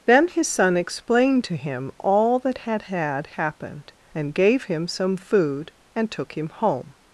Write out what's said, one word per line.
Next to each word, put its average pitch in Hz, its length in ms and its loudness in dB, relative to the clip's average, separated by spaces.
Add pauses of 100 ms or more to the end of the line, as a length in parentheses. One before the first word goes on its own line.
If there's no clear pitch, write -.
Then 285 220 6
his 330 180 -2
son 185 300 2
explained 247 640 2
to 180 120 -6
him 135 420 -6
all 226 420 2
that 254 200 -2
had 220 240 -4
had 151 420 -4
happened - 680 -8 (220)
and 147 200 -6
gave 220 300 2
him 170 240 -4
some 190 300 -2
food 156 560 0 (200)
and 226 160 -2
took - 280 -8
him 156 100 -6
home. 151 460 -4 (200)